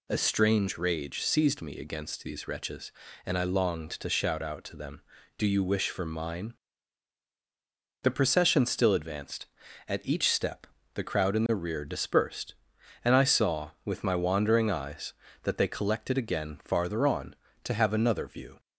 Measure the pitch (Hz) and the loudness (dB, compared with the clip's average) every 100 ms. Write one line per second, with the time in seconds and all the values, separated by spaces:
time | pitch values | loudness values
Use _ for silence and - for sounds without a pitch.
0 | _ 107 - - 107 110 98 - 87 82 | _ -2 0 2 4 4 2 -2 -2 0
1 | 71 - - 156 151 - 78 73 76 78 | -4 -6 -2 2 2 0 -8 -8 -6 -6
2 | 76 - - 73 - 73 - 73 - - | -6 -8 -8 -8 -6 -6 -6 -8 -12 -18
3 | - - - 92 90 95 92 82 80 - | -20 -14 -4 0 2 2 2 -2 -6 -6
4 | 87 - 92 80 78 78 - 73 73 73 | -2 0 0 0 -4 -6 -10 -10 -10 -10
5 | _ - - - 107 98 92 98 - - | _ -20 -20 -2 2 2 2 0 0 -4
6 | 85 80 82 85 107 - _ _ _ _ | -4 -4 -4 -6 -8 -12 _ _ _ _
7 | _ _ _ _ _ _ _ _ _ _ | _ _ _ _ _ _ _ _ _ _
8 | 127 123 135 - 175 143 120 - 117 95 | 0 2 2 4 4 4 2 4 4 4
9 | 80 73 71 - - _ - - - 98 | 0 -8 -8 -14 -14 _ -20 -20 -6 -4
10 | - 175 - - 82 76 - _ _ - | -2 0 0 0 -2 -4 -18 _ _ -8
11 | 95 104 98 107 113 107 85 78 73 76 | -2 2 2 2 2 0 -2 -4 -4 -6
12 | - - - - - - _ _ - - | 2 2 2 -6 -12 -16 _ _ -20 -4
13 | 123 131 135 - 98 78 76 _ - 92 | 2 4 4 4 2 0 -4 _ -6 -2
14 | 98 90 90 98 107 113 110 82 69 90 | 0 2 2 2 4 4 4 0 -4 -8
15 | - _ - - - - 98 - 101 107 | -12 _ -20 -6 -4 0 -2 0 0 0
16 | - 131 110 85 78 76 - 87 87 107 | 0 -2 0 -2 -2 -8 -2 0 0 2
17 | 143 82 - - _ _ - 110 110 110 | 2 0 -4 -14 _ _ -6 0 2 4
18 | 117 87 73 - 80 - _ | 2 2 -4 -8 -14 -16 _